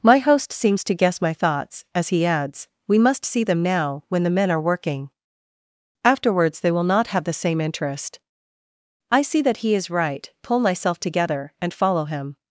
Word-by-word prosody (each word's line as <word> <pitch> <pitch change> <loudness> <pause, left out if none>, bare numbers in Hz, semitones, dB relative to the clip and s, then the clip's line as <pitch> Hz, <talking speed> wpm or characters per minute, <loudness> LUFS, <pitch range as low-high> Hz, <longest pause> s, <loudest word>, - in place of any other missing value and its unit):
My 235 +3 +9
host 285 +1 +3
seems 200 -4 +1
to 200 - 0
guess 180 +1 +1
my 165 -2 +1
thoughts, 155 -3 -3
as 175 -2 -1
he 170 -2 +2
adds: 145 -5 -2 0.2
"We 205 - +4
must 255 +4 +4
see 235 -3 0
them 180 -5 0
now 155 -6 -1
when 180 -1 0
the 175 - +1
men 195 +1 +2
are 165 -2 +1
working. 155 -5 -3 0.9
Afterwards 200 - +3
they 175 - +2
will 175 0 0
not 200 +6 +2
have 185 -3 -2
the 170 - -2
same 165 +1 -1
interest." 150 -3 -5 0.9
I 250 +3 +6
see 305 +2 0
that 250 -6 +1
he 220 -2 +1
is 185 -3 -4
right, 160 -5 -2
pull 240 0 0
myself 185 -5 0
together, 165 -6 -2
and 175 0 -3
follow 185 -5 +1
him. 140 -2 -8
175 Hz, 190 wpm, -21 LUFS, 160-205 Hz, 0.9 s, My